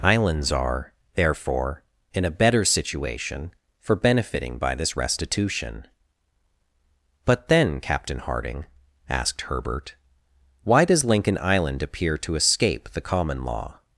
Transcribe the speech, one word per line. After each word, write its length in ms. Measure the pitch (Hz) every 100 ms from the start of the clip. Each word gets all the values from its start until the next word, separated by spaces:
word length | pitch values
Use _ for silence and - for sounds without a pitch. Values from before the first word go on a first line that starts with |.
Islands 480 | 92 113 101 78 71
are, 420 | 69 64 64 - _ _
therefore, 680 | - 82 76 - 64 65 71 _ _ _
in 120 | 98
a 60 | 90
better 340 | 78 113 117
situation 880 | 95 - - 73 67 57 - 67 82 _ _ _
for 160 | -
benefiting 640 | 104 120 123 107 71 62 62
by 180 | 69
this 200 | 65 80 -
restitution." 880 | 62 - - - 101 - 58 55 - _ _ _ _ _ _ _ _ _ _ _ _ _
"But 240 | - 123 -
then, 300 | 165 120 69
Captain 400 | - 71 - 65
Harding," 460 | - 60 62 64 - _ _ _ -
asked 320 | 65 - -
Herbert, 540 | - 65 62 65 - - _ _ _ _ _ _
"why 220 | - 127
does 200 | 175 175
Lincoln 320 | 123 107 104 95
Island 440 | 92 95 78 67
appear 340 | 73 - 85 78
to 160 | -
escape 560 | 80 - - 110 62 -
the 100 | -
common 420 | - 92 80 67
law?" 360 | 64 57 - - _